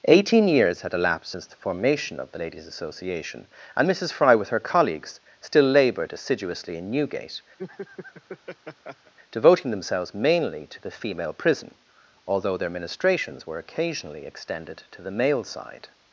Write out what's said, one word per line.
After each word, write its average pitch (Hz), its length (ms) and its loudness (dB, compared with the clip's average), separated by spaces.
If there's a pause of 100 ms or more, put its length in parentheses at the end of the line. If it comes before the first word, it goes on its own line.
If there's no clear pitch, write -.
Eighteen 202 420 6
years 110 340 4
had 90 140 -6
elapsed 87 360 0
since 87 160 -10
the - 120 -20
formation 98 640 -2
of 69 100 -10
the 85 80 -12
"Ladies' 80 300 -8
Association," 82 800 -10 (280)
and 135 120 2
Missus 185 240 -2
Fry 131 240 6
with 104 140 -2
her 113 100 0
colleagues 104 600 -2 (180)
still - 240 4
laboured 127 480 4
assiduously 90 640 -6
in 90 140 -8
Newgate, 135 500 -6 (1900)
devoting 135 380 6
themselves 92 440 -4
mainly 107 520 0
to - 140 -20
the 95 100 -10
female 85 420 -6
prison, - 420 0 (500)
although 95 320 0
their 90 120 -4
ministrations 131 760 -2
were 80 140 -8
occasionally 82 640 -6
extended 82 680 -12
to 90 100 -20
the 90 80 -8
male 123 320 0
side. - 460 -14 (240)